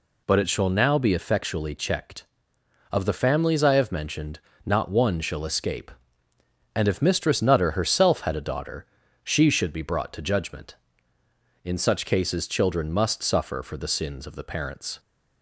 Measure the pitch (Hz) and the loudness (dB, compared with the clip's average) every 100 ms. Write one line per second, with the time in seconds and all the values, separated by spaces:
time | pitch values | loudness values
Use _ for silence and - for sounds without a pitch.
0 | _ _ - 101 95 - 95 95 127 147 | _ _ 2 4 4 0 2 4 4 4
1 | 120 87 - 101 - 85 78 71 - 80 | 2 0 0 -2 0 -6 -6 -6 -4 -4
2 | - - _ _ _ _ _ _ _ 101 | -4 -20 _ _ _ _ _ _ _ -2
3 | 95 92 127 151 165 156 147 135 123 80 | 0 0 2 2 2 4 4 4 2 -4
4 | 76 - 76 76 _ _ - 101 - 101 | -4 -6 -8 -10 _ _ -2 0 2 2
5 | 123 85 - 80 78 - 98 64 - - | 2 0 -4 -6 -4 -4 -4 -6 -10 -20
6 | _ _ _ _ _ _ _ - 101 92 | _ _ _ _ _ _ _ 0 0 2
7 | 156 185 160 - 113 131 85 92 85 - | 2 2 0 2 4 4 4 0 0 4
8 | 190 - - 76 71 67 - 62 - _ | 4 4 -2 -4 -4 -6 -8 -14 -16 _
9 | _ _ - - 156 - 87 76 78 82 | _ _ -4 4 4 4 -2 -4 -4 -4
10 | - - 78 101 82 67 - - _ _ | -4 -8 -2 -2 -2 -14 -18 -20 _ _
11 | _ _ _ _ _ _ 90 90 - 98 | _ _ _ _ _ _ -4 0 0 0
12 | - 98 90 85 - - 98 85 78 87 | 0 0 2 -2 -4 0 0 0 -2 0
13 | 110 - - 85 - 67 - 76 73 - | 0 0 0 0 0 -10 -8 -8 -4 -4
14 | 73 69 78 76 - 82 69 - - - | -4 -8 -12 -12 -8 -8 -8 -8 -10 -12
15 | _ _ _ _ | _ _ _ _